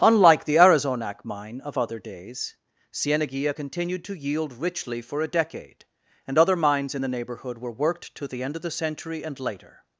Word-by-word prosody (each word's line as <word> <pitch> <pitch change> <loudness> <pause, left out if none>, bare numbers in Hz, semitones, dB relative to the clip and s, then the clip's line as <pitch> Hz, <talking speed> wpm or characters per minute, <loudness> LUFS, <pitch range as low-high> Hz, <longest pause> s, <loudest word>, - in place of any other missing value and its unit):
Unlike 185 -8 +8
the 150 - +1
Arizonac 140 - +6
mine 105 +5 -9
of 145 -1 -8
other 115 -2 -1
days 110 +7 -8 0.4
Cieneguilla 145 -1 0
continued 175 +5 -5
to 200 - -7
yield 150 -3 -3
richly 125 -5 -4
for 145 +6 -4
a 160 - 0
decade, 165 -1 -3 0.4
and 135 - -3
other 185 +3 +7
mines 145 -4 +2
in 135 - -3
the 135 - -2
neighborhood 120 -1 -6
were 120 -1 -6
worked 155 +8 -2
to 140 - -6
the 130 -1 -6
end 145 +5 -4
of - - -11
the 170 - -4
century 160 0 -4
and 145 -4 -7
later. 110 -7 -8
145 Hz, 185 wpm, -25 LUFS, 125-160 Hz, 0.4 s, Unlike